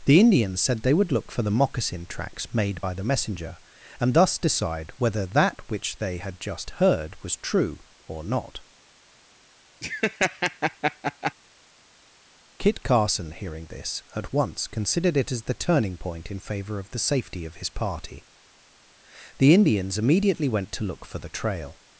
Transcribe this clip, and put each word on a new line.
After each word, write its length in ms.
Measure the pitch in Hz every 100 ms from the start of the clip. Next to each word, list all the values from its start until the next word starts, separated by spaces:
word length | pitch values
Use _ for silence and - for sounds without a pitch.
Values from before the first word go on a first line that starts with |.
The 140 | - 151
Indians 420 | 233 175 98 92
said 200 | - 117
they 140 | 123
would 160 | 160 190
look 200 | 117 -
for 120 | -
the 80 | 107
moccasin 560 | 107 139 127 - 87 85
tracks 440 | - 82 - -
made 280 | 117 101 92
by 140 | 95
the 100 | 92
messenger, 560 | 104 135 - 87 82 87 - - - -
and 160 | 127
thus 240 | 131 185 -
decide 540 | 156 - 92 80 80 -
whether 300 | 120 107 92
that 420 | 120 190 - -
which 280 | 104 - -
they 220 | 101 90
had 220 | 95 90
just 300 | - 87 -
heard 500 | - 190 98 78 -
was 160 | 87 -
true, 460 | - 202 101 - - _
or 180 | - 80
not. 380 | 82 123 - - - _ _ _ _ _ _ _ _ _ _ _ - - 214 - 190 - 180 - 156 - 147 - 143 - - - _ _ _ _ _ _ _ _ _ _ _ _
Kit 260 | 202 -
Carson 480 | - 120 107 - 82
hearing 360 | - 92 80 82
this, 360 | - - - -
at 180 | 104 101
once 340 | 143 113 78 -
considered 500 | 110 104 180 175 139
it 140 | 123
as 120 | 120
the 120 | -
turning 420 | 120 - 160 101 90
point 340 | 92 82 -
in 80 | 98
favor 400 | - 104 98 104
of 120 | 95
the 80 | 117
safety 460 | - 139 - 90
of 120 | 80 -
his 120 | -
party. 580 | - 107 87 - - - _ _ _ _ _ _ _ - - - -
The 140 | 135
Indians 460 | 180 185 104 95 98
immediately 500 | 113 185 196 170 143
went 220 | 107 92
to 120 | -
look 200 | 101 -
for 140 | - -
the 120 | 98
trail. 500 | - 113 92 71 - _